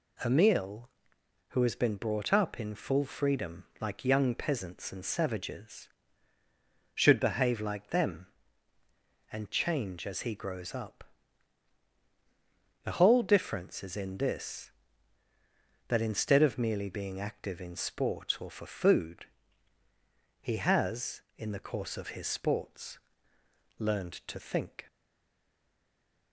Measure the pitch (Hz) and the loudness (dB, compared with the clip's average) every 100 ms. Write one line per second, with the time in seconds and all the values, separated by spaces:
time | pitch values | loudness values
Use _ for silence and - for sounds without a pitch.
0 | _ - 120 135 214 139 95 107 120 _ | _ -4 2 6 6 4 0 -10 -14 _
1 | _ _ _ _ _ 131 123 - 117 101 | _ _ _ _ _ 2 2 2 0 0
2 | 110 107 101 208 190 - 107 107 - 139 | -2 -2 2 2 2 -4 -6 -8 0 0
3 | 139 - 143 139 87 87 - _ 107 - | 0 0 0 0 -2 -8 -16 _ -6 -2
4 | 127 135 131 117 - 135 90 85 - 95 | 2 4 4 0 -2 -2 -4 -10 -10 -8
5 | - - 156 110 - 80 110 - - _ | -4 0 0 0 -6 -10 -12 -18 -20 _
6 | _ _ _ _ _ _ _ _ _ - | _ _ _ _ _ _ _ _ _ 4
7 | - 117 117 101 127 113 104 104 - 180 | 6 6 4 2 0 2 -2 -4 -2 0
8 | 135 85 90 _ _ _ _ _ _ _ | 0 -2 -14 _ _ _ _ _ _ _
9 | _ _ _ 110 104 - - 156 101 90 | _ _ _ -8 -4 -2 0 0 -2 -4
10 | 101 92 120 107 101 92 90 131 104 _ | -6 -4 -4 -4 -6 -6 -6 -8 -8 _
11 | - _ _ _ _ _ _ _ _ _ | -20 _ _ _ _ _ _ _ _ _
12 | _ _ _ _ _ _ _ _ - - | _ _ _ _ _ _ _ _ -6 6
13 | 185 247 190 202 - 95 92 - 95 107 | 8 8 6 2 2 -6 -6 -10 -8 -4
14 | 95 98 135 80 - - - _ _ _ | -4 -2 -2 -2 -6 -12 -16 _ _ _
15 | _ _ _ _ _ _ _ _ _ 117 | _ _ _ _ _ _ _ _ _ 0
16 | 113 104 - 143 147 - 113 104 101 101 | 0 -2 4 6 6 2 -2 0 -4 -6
17 | 98 95 104 - 101 87 87 90 - - | -6 -4 -6 -6 -8 -6 -8 -8 -8 -2
18 | 131 90 - - 90 - - - 190 147 | -2 -2 -6 -6 -6 -10 -14 2 6 6
19 | 82 85 - _ _ _ _ _ _ _ | 2 -10 -20 _ _ _ _ _ _ _
20 | _ _ _ _ - 110 123 190 95 117 | _ _ _ _ -6 -2 2 2 2 -2
21 | - - _ - 110 101 - 107 95 - | -8 -12 _ -8 -6 -6 -6 -6 -6 -8
22 | 87 - 85 - 151 113 - - - - | -8 -8 -6 -2 0 0 -2 -14 -16 -16
23 | _ _ _ _ _ _ _ _ 107 104 | _ _ _ _ _ _ _ _ 0 0
24 | 90 - - - - 170 98 - - _ | -2 -10 -12 -12 -4 -2 -2 -12 -20 _
25 | _ _ _ _ _ _ _ _ _ _ | _ _ _ _ _ _ _ _ _ _
26 | _ _ _ | _ _ _